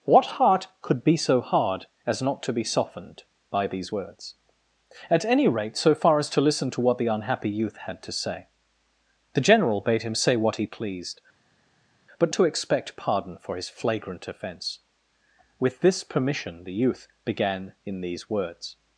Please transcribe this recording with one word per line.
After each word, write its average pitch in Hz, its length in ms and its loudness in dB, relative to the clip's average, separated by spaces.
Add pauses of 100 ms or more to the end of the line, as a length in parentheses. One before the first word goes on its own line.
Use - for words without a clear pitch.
What - 340 4
heart 190 300 4 (140)
could 131 220 0
be 160 120 4
so 135 260 2
hard 107 440 0 (220)
as 117 160 -2
not - 200 -2
to 131 100 -4
be 117 100 -2
softened - 600 -6 (280)
by 101 160 0
these 95 260 -6
words, 90 460 -10 (760)
at 165 140 2
any 247 240 4
rate 110 280 -2
so 156 160 4
far 156 260 4
as 147 100 -2
to - 120 2
listen 143 300 0
to - 100 -4
what 123 180 2
the 117 80 0
unhappy 107 420 -2
youth 104 300 -2
had - 240 -10
to - 100 -10
say? 90 340 -8 (880)
The 143 80 2
general 135 400 4
bade 113 220 2
him 110 120 -6
say 127 220 2
what 110 180 2
he 107 120 -2
pleased, 95 540 -10 (960)
but 160 160 0
to 196 100 2
expect - 520 -2
pardon 95 440 -4
for 92 160 -8
his 90 120 -8
flagrant 104 600 -6
offence. 90 500 -12 (800)
With 127 220 -2
this 185 240 4
permission 110 640 -4
the 92 80 -8
youth 117 340 0 (180)
began 98 480 -2 (100)
in 95 180 -8
these 87 280 -8
words. 92 460 -6 (220)